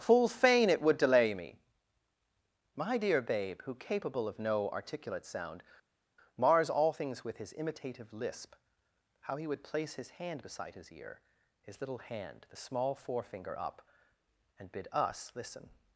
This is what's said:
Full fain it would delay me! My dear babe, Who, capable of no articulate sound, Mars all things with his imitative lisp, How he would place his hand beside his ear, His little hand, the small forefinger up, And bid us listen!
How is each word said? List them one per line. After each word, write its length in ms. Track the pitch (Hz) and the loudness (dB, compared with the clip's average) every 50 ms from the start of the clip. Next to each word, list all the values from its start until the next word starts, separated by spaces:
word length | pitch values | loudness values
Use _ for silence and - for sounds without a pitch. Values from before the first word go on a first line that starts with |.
Full 260 | - - 226 247 247 | 8 8 6 8 6
fain 440 | 220 - - - 254 247 240 233 196 | 2 4 6 6 8 8 8 6 6
it 100 | 160 - | 4 6
would 160 | 147 156 151 | 6 4 6
delay 380 | 143 151 131 131 123 117 110 101 | 6 6 8 8 8 8 6 0
me! 220 | 92 85 64 - _ _ _ _ _ _ _ _ _ _ _ _ _ _ _ _ _ _ _ _ _ _ _ _ | -4 -8 -12 -14 _ _ _ _ _ _ _ _ _ _ _ _ _ _ _ _ _ _ _ _ _ _ _ _
My 220 | 135 156 202 254 | -6 -2 0 0
dear 240 | 233 214 202 170 135 | 0 4 4 4 4
babe, 400 | 117 120 117 104 98 95 87 - - | 4 2 0 0 0 -2 -6 -8 -8
Who, 100 | 135 123 | -10 -10
capable 520 | 123 - - 208 208 - 151 135 131 110 | -10 -6 -4 -4 -2 -2 -2 -2 -2 -4
of 120 | 107 95 - | -4 -4 -4
no 280 | 110 110 107 107 101 98 | -2 0 2 2 0 -2
articulate 560 | - 98 - - - 147 - 113 95 87 - | -4 -6 -8 -8 -10 -10 -8 -6 -8 -8 -8
sound, 340 | - - 98 85 80 87 90 - - - - _ _ _ _ _ _ _ _ _ _ _ | -8 -8 -8 -6 -8 -10 -12 -16 -20 -20 -20 _ _ _ _ _ _ _ _ _ _ _
Mars 320 | - 123 139 165 165 160 135 | 2 4 6 6 6 4 2
all 240 | - 143 151 160 | 0 2 2 0
things 340 | 151 - 156 135 123 - - | 0 -2 -6 -6 -6 -8 -8
with 120 | 117 110 | -10 -8
his 180 | - 107 95 - | -8 -12 -12 -8
imitative 560 | - - 156 151 - - 131 120 - 113 104 107 | -6 -6 -6 -6 -6 -10 -12 -12 -12 -16 -16 -10
lisp, 400 | 107 120 98 - - - _ - _ _ _ _ _ _ _ _ _ _ _ _ _ | -8 -8 -8 -8 -10 -18 _ -20 _ _ _ _ _ _ _ _ _ _ _ _ _
How 160 | - - 135 | -10 -8 -8
he 100 | 147 165 | -6 -4
would 160 | 156 143 - - | -6 -6 -8 -8
place 320 | - - 156 156 147 - | -6 -4 -4 -4 -4 -8
his 160 | - 120 - | -12 -12 -14
hand 320 | - - 175 175 165 131 - | -12 -10 -8 -8 -8 -8 -10
beside 320 | - - - 87 82 - | -12 -10 -10 -10 -10 -12
his 160 | 95 85 - | -16 -18 -16
ear, 300 | 82 76 60 52 - _ _ _ _ _ _ _ _ _ _ | -18 -16 -16 -16 -16 _ _ _ _ _ _ _ _ _ _
His 180 | - 101 - | -18 -10 -10
little 160 | 139 127 131 | -8 -8 -8
hand, 480 | 113 - - 120 107 95 78 58 - - _ | -10 -10 -10 -10 -10 -10 -12 -14 -18 -20 _
the 60 | - | -18
small 360 | - - - 131 123 127 135 139 | -16 -12 -6 -4 -2 -2 -2 -4
forefinger 640 | - - - 127 120 110 - - 95 90 92 - | -6 -8 -6 -6 -6 -6 -6 -12 -10 -8 -8 -8
up, 240 | - 90 78 - - _ _ _ _ _ _ _ _ _ _ _ _ _ _ _ _ | -6 -6 -8 -8 -10 _ _ _ _ _ _ _ _ _ _ _ _ _ _ _ _
And 120 | 98 90 | -18 -10
bid 160 | - 101 87 - - | -10 -10 -10 -4 -2
us 380 | 147 131 - - - - - _ | -2 -2 -2 -4 -10 -14 -12 _
listen! 380 | 123 110 - - - - - - _ _ _ _ | -12 -12 -12 -14 -16 -18 -20 -20 _ _ _ _